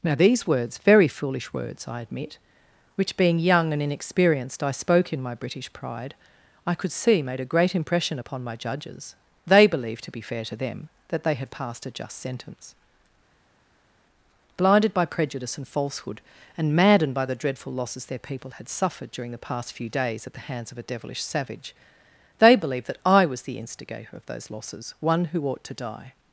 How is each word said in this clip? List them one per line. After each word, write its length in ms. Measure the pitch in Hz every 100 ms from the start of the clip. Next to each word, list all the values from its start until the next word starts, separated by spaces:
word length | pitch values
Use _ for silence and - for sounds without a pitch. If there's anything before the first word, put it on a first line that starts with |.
Now 120 | 170
these 320 | 139 190 247 -
words, 320 | 135 120 -
very 280 | - 208 160
foolish 460 | - 139 131 -
words, 340 | 131 120 - -
I 140 | 120
admit, 360 | 117 127 147 - _ _ _ _ _
which 220 | - 190 -
being 220 | 175 165
young 320 | 170 175 165
and 100 | 147
inexperienced 800 | 143 143 - - 180 143 127 -
I 80 | 143
spoke 420 | 135 - 175 180
in 80 | 147
my 140 | 127
British 360 | 120 120 135 -
pride, 440 | - 127 117 131 - _ _ _ _
I 100 | -
could 160 | 175 170
see 300 | - - 196
made 180 | 131 131
a 60 |
great 300 | 131 165 180
impression 440 | 180 151 175 - 143
upon 260 | - 131
my 120 | 123
judges. 600 | 117 117 139 - - - _ _ _
They 220 | - 196 208
believed, 360 | 156 113 113
to 60 | -
be 100 | 120
fair 240 | - 117
to 100 | 110
them, 340 | 123 131 101 156 _ _
that 140 | 160
they 100 | 160
had 180 | 131 127
passed 340 | - 127 117
a 60 | 131
just 280 | - 113 -
sentence. 560 | 127 127 - - - _ _ _ _ _ _ _ _ _ _ _ _ _ _ _ _ _ _ -
Blinded 380 | 190 208 208
by 120 | 185 175
prejudice 520 | - 151 131 123 -
and 100 | 135
falsehood, 540 | 151 143 - - 107 _ - - -
and 200 | 156 156
maddened 380 | 196 202 151
by 120 | 131 131
the 100 | 127
dreadful 360 | 143 131 -
losses 340 | 127 123 131 -
their 140 | 131
people 320 | - 135 131
had 160 | - -
suffered 420 | - 185 - 117
during 220 | - 120
the 60 | 117
past 340 | - 123 -
few 180 | - 117
days 360 | 135 127 110 -
at 80 |
the 60 | -
hands 300 | - 123 113
of 80 | 120
a 60 |
devilish 400 | - 120 - 117
savage, 500 | - 151 131 110 - _ _ _ _ _ _ _
they 180 | 226 247
believed 320 | 151 127 120
that 120 | - 185
I 200 | 196 170
was 160 | 123
the 160 | - 110
instigator 580 | 113 - - 113 110 -
of 100 | -
those 240 | 117 -
losses, 440 | 110 - - - -
one 260 | 156 165 170
who 220 | 170 143
ought 160 | 127
to 100 | -
die. 400 | 131 120 107 127 _ _